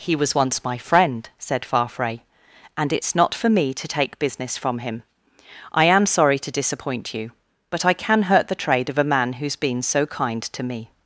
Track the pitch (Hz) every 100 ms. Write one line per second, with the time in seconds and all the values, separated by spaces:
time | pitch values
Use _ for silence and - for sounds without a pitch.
0 | - 156 143 147 131 - 123 123 - 170
1 | 170 117 - _ - 131 - 123 120 -
2 | 120 117 _ _ _ - - - 147 156
3 | - 175 - - 233 214 139 131 - 147
4 | 139 - 143 - 127 - 135 120 120 113
5 | _ _ _ _ - - - 151 165 190
6 | 202 - 147 139 - 139 131 139 - 123
7 | - 113 113 _ _ _ _ 170 180 180
8 | - 220 185 190 - 190 - 127 131 135
9 | 147 135 123 123 143 - 143 123 123 143
10 | 147 - 131 113 - - 123 117 113 _